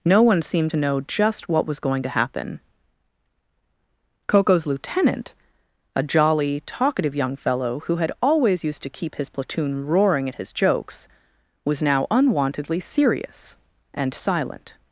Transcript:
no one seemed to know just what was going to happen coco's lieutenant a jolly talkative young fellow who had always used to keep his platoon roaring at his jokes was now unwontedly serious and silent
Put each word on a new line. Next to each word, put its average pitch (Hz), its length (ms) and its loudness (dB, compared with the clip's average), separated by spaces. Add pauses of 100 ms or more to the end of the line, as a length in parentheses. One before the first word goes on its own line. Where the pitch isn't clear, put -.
no 190 180 6
one 214 200 4
seemed 160 300 -2
to 160 60 -4
know 139 240 0
just - 480 -2
what 160 180 0
was 147 120 -6
going 135 240 -2
to 131 60 -6
happen 123 520 -4 (1700)
coco's 190 400 4
lieutenant - 680 -2 (640)
a 156 60 0
jolly 151 640 2
talkative 165 500 -2
young 135 200 -2
fellow 127 500 -2
who 170 100 0
had 165 160 -2 (100)
always 262 420 2
used 151 200 -6
to 143 60 -8
keep - 260 -8
his - 140 -4
platoon 139 560 -4
roaring 156 440 2
at 127 60 -10
his - 180 -10
jokes - 540 -2 (580)
was 147 160 0
now 139 300 2
unwontedly 165 680 0
serious - 800 -2 (360)
and 131 200 -2
silent - 600 -4 (160)